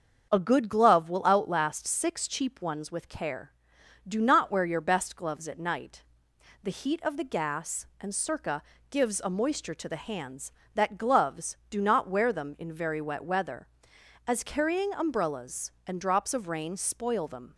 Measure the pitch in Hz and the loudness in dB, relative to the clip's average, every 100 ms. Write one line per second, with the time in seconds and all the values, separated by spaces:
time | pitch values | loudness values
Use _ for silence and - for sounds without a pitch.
0 | _ _ _ 202 170 269 220 214 226 175 | _ _ _ 0 4 2 4 6 8 8
1 | 165 185 170 202 - 170 156 - - - | 6 0 4 4 4 0 0 -2 -6 -2
2 | 330 - - - 262 - 170 151 151 170 | -2 -4 -8 -4 -4 -4 -6 -4 -6 -8
3 | - - 160 127 - _ _ _ - - | -8 -6 -6 -6 -12 _ _ _ -20 -20
4 | 190 214 226 311 - 196 175 165 156 185 | -6 0 6 4 4 0 2 0 2 2
5 | - - 170 147 160 156 170 147 127 - | 0 -6 -6 -4 -8 -6 -4 -4 -6 -20
6 | _ _ _ _ - - 202 - 269 - | _ _ _ _ -20 -8 -8 -4 -4 -2
7 | - 285 269 180 156 147 165 - - _ | -2 -4 -4 -2 -2 -4 -6 -10 -10 _
8 | 202 196 - 311 170 151 - - _ 277 | -8 -4 -2 -2 -2 -6 -6 -20 _ 0
9 | 240 202 190 185 262 294 - 160 151 156 | 2 0 -2 0 0 -2 -6 -8 -6 -8
10 | - 202 131 131 - _ _ 214 208 202 | -6 -6 -6 -10 -14 _ _ 0 0 0
11 | 226 262 139 165 - - _ 208 202 247 | 4 6 4 -2 -12 -12 _ 0 4 2
12 | - 196 240 175 143 143 165 160 165 156 | 2 0 2 0 -6 -8 -10 -4 -2 -2
13 | 151 147 165 185 160 - - _ _ - | -4 -6 -2 -2 -2 -10 -14 _ _ -20
14 | - - - 247 - 285 311 359 403 392 | -20 -10 -2 -2 -2 0 2 2 0 0
15 | 330 233 165 135 123 - - _ - 180 | 0 2 0 -2 -8 -10 -10 _ -8 -4
16 | 185 190 - 262 175 165 156 190 - - | 2 2 2 -4 -2 -4 -4 -4 -6 -4
17 | 240 226 151 123 120 | -2 -2 -4 -8 -14